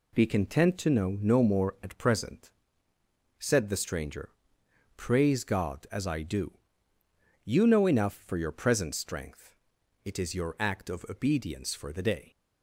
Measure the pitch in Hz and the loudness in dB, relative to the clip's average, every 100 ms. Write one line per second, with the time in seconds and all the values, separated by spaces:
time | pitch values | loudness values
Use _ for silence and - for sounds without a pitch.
0 | _ - 113 104 95 147 175 180 160 123 | _ 0 2 2 0 2 2 2 0 2
1 | 92 101 101 123 113 98 95 - 95 - | 0 -2 2 4 4 4 0 -4 -16 -2
2 | 123 107 - - - _ _ _ _ _ | 0 0 -4 -14 -20 _ _ _ _ _
3 | _ _ _ _ - 143 104 101 - 85 | _ _ _ _ 2 2 2 -4 -2 -4
4 | 76 - - _ _ _ _ _ _ - | -4 -8 -14 _ _ _ _ _ _ -16
5 | - 123 143 131 - 98 80 71 - 101 | 0 4 4 2 -2 -2 -2 -6 -10 -6
6 | 92 80 80 104 85 _ _ _ _ _ | -4 -6 -2 -4 -4 _ _ _ _ _
7 | _ _ _ _ - 143 233 220 190 123 | _ _ _ _ -2 4 6 6 4 4
8 | 101 - - 87 80 - 123 113 80 - | 2 -4 -6 -4 -4 -2 0 2 -2 -8
9 | - 76 71 - - _ _ _ _ _ | -8 -10 -10 -20 -20 _ _ _ _ _
10 | 101 98 90 92 82 - 107 95 - 90 | -10 -6 -4 -4 -6 -2 -4 -4 -8 -10
11 | - 98 131 147 87 65 - - 71 80 | -8 -2 0 0 -2 -10 -10 -10 -10 -2
12 | 98 82 - _ _ _ | -2 -2 -8 _ _ _